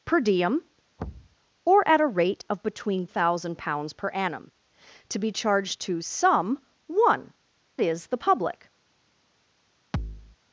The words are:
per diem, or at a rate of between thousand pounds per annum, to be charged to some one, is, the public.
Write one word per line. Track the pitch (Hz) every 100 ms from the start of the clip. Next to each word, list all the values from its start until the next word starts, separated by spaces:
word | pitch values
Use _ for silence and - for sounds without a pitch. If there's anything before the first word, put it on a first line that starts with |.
per | - 339
diem, | 214 185 180 285 - _ _ _ - - - _ _ _
or | - 403 -
at | 214
a | 302
rate | 180 170 220 -
of | 202
between | 180 - 214 190 175
thousand | 202 170 175 170 165
pounds | 165 147 151
per | - 202
annum, | 190 185 135 - _ _ _ - - _
to | 208
be | 220
charged | 202 220 196 190 -
to | - 170
some | - - 370 240 180 277 _ _ -
one, | 359 466 175 - _ _ _ _ -
is, | 165 165 -
the | 240
public. | - 320 175 - - _ _ _ _ _ _ _ _ _ _ _ _ - 52 52 53 _ _